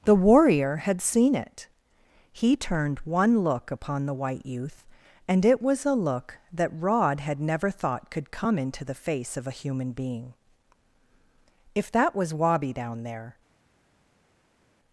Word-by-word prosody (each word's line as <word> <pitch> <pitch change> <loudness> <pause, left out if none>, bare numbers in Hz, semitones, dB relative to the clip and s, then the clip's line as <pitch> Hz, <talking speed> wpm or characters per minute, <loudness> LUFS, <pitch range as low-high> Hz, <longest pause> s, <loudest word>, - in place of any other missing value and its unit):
The 210 - +8
warrior 200 - +6
had 195 +2 -2
seen 245 +7 +4
it. - - -8 0.6
He 245 +4 +3
turned 150 - -3
one 190 +7 +3
look 145 -8 -2
upon 140 -1 -5
the 140 - -4
white 130 -1 -5
youth, 130 +2 -10 0.4
and 185 +2 +3
it 245 0 +6
was 275 +2 0
a 285 - +3
look 140 - -3
that 170 -1 -1
Rod 180 -3 +1
had 145 0 -5
never 160 +6 -1
thought 200 - -5
could 155 -4 -8
come 225 -2 -1
into 130 0 -6
the 135 -1 -8
face 135 -3 -5
of 135 - -7
a 135 -3 -8
human 130 -3 -5
being. 125 -1 -8 1.4
If 205 - -2
that 235 -1 +3
was 180 -5 -2
Wabi 160 -4 +1
down 115 -2 -8
there 115 0 -12
155 Hz, 155 wpm, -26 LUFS, 135-200 Hz, 1.4 s, The